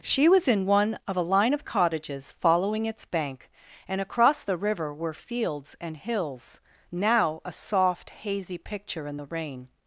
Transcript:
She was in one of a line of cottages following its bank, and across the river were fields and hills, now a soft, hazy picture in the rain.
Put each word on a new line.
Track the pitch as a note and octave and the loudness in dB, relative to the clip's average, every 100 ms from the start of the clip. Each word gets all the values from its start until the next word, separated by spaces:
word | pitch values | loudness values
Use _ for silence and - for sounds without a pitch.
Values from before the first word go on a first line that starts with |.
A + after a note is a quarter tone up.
She | - - D#4 | -2 4 6
was | F#4 C#4+ | 6 4
in | G3+ | 2
one | F#3+ G3+ G#3+ A3 - | 4 4 2 -2 -4
of | |
a | F#3 | -2
line | E3+ F#3+ A3+ | 2 2 2
of | D4 | 0
cottages | - A3 F3 D#3+ - C#3 - | -2 0 2 0 -4 -8 -10
following | - F3 E3+ G3 G#3+ | 0 4 4 2 -2
its | A3 A3 | -4 -6
bank, | - E3+ C#3+ C3 - _ - - - | -4 -4 -4 -8 -18 _ -20 -20 -6
and | F#3+ | -4
across | F#3+ - A#3+ D4 | -4 4 4 4
the | - F3 | -4 -2
river | G#3 F#3+ D3+ | -2 -2 -4
were | D3 E3 | -4 -6
fields | D#3 - A#3+ G3+ D3 C#3 - | -6 -8 -4 -2 -4 -10 -12
and | E3+ | -10
hills, | D#3 G#3+ A3+ D#3 B2+ - - _ _ _ | -8 -4 -4 -4 -8 -16 -20 _ _ _
now | F3 G#3 A#3 E3+ D#3+ | -2 0 2 2 -2
a | - | -12
soft, | - - G3 F#3 F3+ - | -14 -2 2 2 0 -12
hazy | - G#3+ G3+ F#3 F3+ | -10 -4 -4 -4 -10
picture | - G#3 - E3 D3 | -8 -10 -8 -8 -6
in | D3 | -8
the | C#3+ | -6
rain. | E3 D#3 B2+ B2+ _ | -6 -6 -8 -12 _